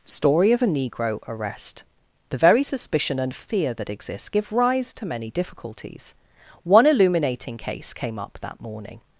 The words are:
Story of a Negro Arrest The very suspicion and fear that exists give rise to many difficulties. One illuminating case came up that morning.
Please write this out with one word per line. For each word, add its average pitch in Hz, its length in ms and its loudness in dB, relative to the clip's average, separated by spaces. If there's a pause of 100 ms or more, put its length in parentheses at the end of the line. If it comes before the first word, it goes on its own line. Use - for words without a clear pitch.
Story 165 480 4
of 240 120 2
a 247 40 4
Negro 127 600 -2
Arrest 110 560 -6 (460)
The 131 80 -4
very 196 260 6
suspicion - 560 -2
and 131 160 -2
fear 156 400 -2
that 104 160 -6
exists - 400 -6
give 208 220 -2
rise 247 420 0
to - 120 -8
many 117 260 -6
difficulties. - 840 -6 (500)
One 208 220 8
illuminating 170 720 2
case - 380 -8
came 113 240 -6
up 101 240 -12
that - 180 -12
morning. 107 400 -12 (200)